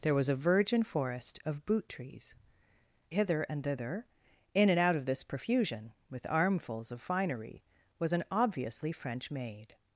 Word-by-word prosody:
There 150 -2 +3
was 140 0 +5
a 140 - +3
virgin 195 - +4
forest 130 - -1
of 150 -1 -5
boot 215 -1 +1
trees. 125 +1 -11 0.7
Hither 175 -4 +1
and 145 -1 -4
thither, 145 - -4 0.5
in 205 +1 +7
and 175 -2 +5
out 175 0 +5
of 140 -4 -3
this 130 +1 +2
profusion, 135 - -1 0.2
with 125 -2 -9
armfuls 160 -10 0
of 120 0 -9
finery, 180 -11 -3 0.4
was 165 0 0
an 170 -1 +2
obviously 160 - 0
French 125 -4 -7
maid. 115 -6 -9
150 Hz, 155 wpm, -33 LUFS, 125-185 Hz, 0.7 s, in